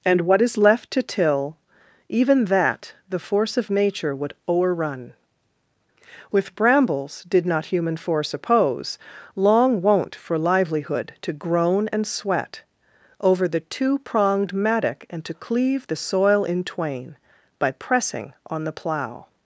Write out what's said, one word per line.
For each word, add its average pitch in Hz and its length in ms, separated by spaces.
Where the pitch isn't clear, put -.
And 180 180
what 185 200
is 240 160
left 208 340
to 254 120
till, 147 540
Even 247 360
that 175 480
the 180 120
force 208 360
of 240 140
nature 196 460
would 143 180
o'errun 165 640
With 196 240
brambles, 214 760
did 180 160
not 160 200
human 165 320
force 151 360
oppose, 147 640
Long 220 440
wont 185 360
for - 240
livelihood 156 840
to 165 120
groan 170 580
and 214 160
sweat - 560
Over 185 280
the 165 120
two 269 400
pronged 196 540
mattock 208 580
and 165 120
to - 120
cleave 254 500
The 160 100
soil 196 500
in 180 180
twain 135 520
by 139 120
pressing - 600
on 156 160
the 156 100
plough. 143 540